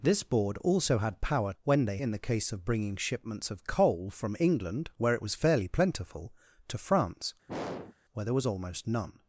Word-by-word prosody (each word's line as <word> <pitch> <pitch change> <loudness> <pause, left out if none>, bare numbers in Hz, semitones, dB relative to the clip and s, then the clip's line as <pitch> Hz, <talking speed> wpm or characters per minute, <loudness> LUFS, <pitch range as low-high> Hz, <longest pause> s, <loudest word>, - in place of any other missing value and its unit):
This 190 +8 +5
board 100 -4 0
also 175 -8 +4
had 110 +1 -3
power 100 -2 -1
when 140 -2 +4
they 100 -2 -4
in 125 -5 -2
the 105 - -7
case 115 -3 +3
of 95 -5 -8
bringing 105 -4 -2
shipments 110 0 -2
of 100 -5 -11
coal 90 +3 +3
from 105 +1 -5
England, 165 - +1
where 120 +1 +2
it 120 - -2
was 105 -3 +2
fairly 155 - +3
plentiful, 160 - -2 0.4
to - - -2
France, - - 0 0.8
where 105 -1 -6
there 125 +3 +1
was 130 - +2
almost 90 -2 -3
none. 115 -6 -3
110 Hz, 185 wpm, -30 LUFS, 100-135 Hz, 0.8 s, This